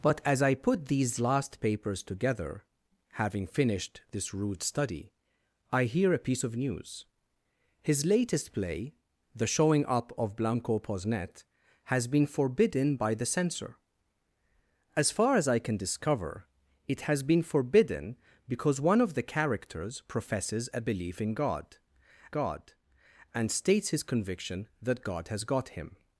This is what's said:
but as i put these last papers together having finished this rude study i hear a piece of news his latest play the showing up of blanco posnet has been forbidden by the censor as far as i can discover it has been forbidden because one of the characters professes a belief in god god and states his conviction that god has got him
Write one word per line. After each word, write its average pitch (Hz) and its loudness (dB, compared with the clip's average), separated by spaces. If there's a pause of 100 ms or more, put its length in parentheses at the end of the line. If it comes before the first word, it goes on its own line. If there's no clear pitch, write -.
but 147 4
as 131 2
i 135 4
put 160 0
these 135 0
last 131 0
papers 107 -2
together 98 -4 (480)
having 104 -2
finished 110 0 (100)
this - -6
rude 101 -4
study 110 -4 (600)
i 127 2
hear 175 2
a 139 -2
piece 127 0
of 117 -4
news 120 -4 (760)
his 143 2
latest 202 2
play 95 -4 (420)
the 113 0
showing 156 4
up 120 -2
of 110 -2
blanco 113 0
posnet 98 -4 (420)
has 127 0
been 143 4
forbidden 139 2
by 110 0
the 110 -2
censor - -2 (1160)
as 147 2
far 262 4
as 165 4
i 120 4
can 113 0
discover 98 -2 (420)
it 135 -2
has 143 0
been 160 4
forbidden 123 2 (300)
because 135 0
one 190 6
of 202 2
the 127 -2
characters 120 -4
professes 110 -4
a 117 -4
belief 90 -4
in 110 0
god 107 -4 (520)
god 92 -4 (600)
and 113 0
states - 2
his 156 0
conviction 95 -4 (140)
that 120 -2
god 85 -4
has 107 -4
got 131 -2
him - -12 (240)